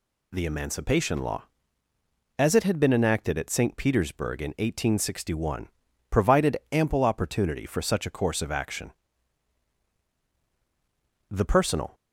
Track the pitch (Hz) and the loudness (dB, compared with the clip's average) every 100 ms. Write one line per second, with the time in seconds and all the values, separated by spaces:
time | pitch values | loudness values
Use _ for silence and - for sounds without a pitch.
0 | _ _ _ 92 85 76 71 - 78 165 | _ _ _ -4 -4 -4 -6 -6 0 0
1 | - 76 62 52 - _ _ _ _ _ | 0 -4 -4 -6 -10 _ _ _ _ _
2 | _ _ _ - 147 220 190 165 143 120 | _ _ _ 0 4 4 2 2 4 6
3 | 113 110 - 80 - - 120 - 135 127 | 4 2 0 -4 -2 0 0 0 0 2
4 | 78 - 62 65 73 - 110 - 117 107 | 0 -4 -8 -6 -8 -4 -4 0 0 0
5 | - 95 - 80 78 64 - _ _ _ | -2 -6 -6 -4 -4 -6 -10 _ _ _
6 | _ 117 98 139 151 - _ 151 160 139 | _ 2 6 6 4 0 _ 0 2 2
7 | 123 - 87 - 92 67 - 92 - 107 | 2 0 -4 -2 -2 -4 -6 -6 -2 -4
8 | - - - - 73 71 65 - - _ | -4 -4 -2 -2 -4 -4 -6 -10 -14 _
9 | _ _ _ _ _ _ _ _ _ _ | _ _ _ _ _ _ _ _ _ _
10 | _ _ _ _ _ _ _ _ _ _ | _ _ _ _ _ _ _ _ _ _
11 | _ _ _ 98 101 185 185 80 - _ | _ _ _ -4 2 2 2 -2 -4 _
12 | _ | _